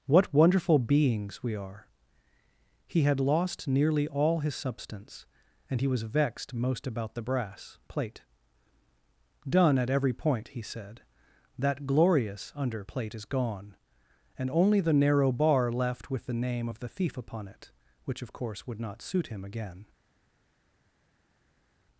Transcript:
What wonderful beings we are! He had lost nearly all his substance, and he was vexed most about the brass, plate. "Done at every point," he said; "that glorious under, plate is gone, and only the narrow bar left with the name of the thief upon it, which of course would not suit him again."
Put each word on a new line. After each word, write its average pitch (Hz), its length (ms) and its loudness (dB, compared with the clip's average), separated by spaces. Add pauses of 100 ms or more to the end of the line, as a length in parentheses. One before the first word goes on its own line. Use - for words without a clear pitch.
What 165 260 6
wonderful 165 460 6
beings 120 640 2
we 113 120 -4
are! 98 300 -12 (1000)
He 160 160 2
had 139 160 2
lost 156 480 0
nearly 147 400 2
all 151 320 0
his 147 160 -4
substance, - 720 -10 (420)
and 127 100 -2
he 139 80 0
was 127 140 0
vexed 117 540 -2
most 123 320 -2
about 113 260 -6
the 120 80 -6
brass, 110 560 -6 (100)
plate. - 360 -8 (1200)
"Done 151 300 4
at 127 140 0
every 135 220 0
point," 123 360 -2
he 113 140 -10
said; 107 400 -14 (540)
"that 139 280 -2
glorious 135 720 2
under, 117 280 -4
plate 110 320 -6
is 107 120 -10
gone, 104 500 -4 (640)
and 131 120 -4
only 190 300 4
the 160 140 2
narrow 143 400 4
bar 131 360 2
left 123 400 -2
with 127 180 -6
the 120 60 -4
name 120 360 -2
of 113 120 -6
the 123 100 -8
thief - 280 -4
upon 107 320 -10
it, - 220 -20 (340)
which - 160 -6
of 117 120 -10
course 110 340 -8
would 113 120 -8
not 107 220 -8
suit - 280 -4
him 101 140 -8
again." 98 440 -10 (2250)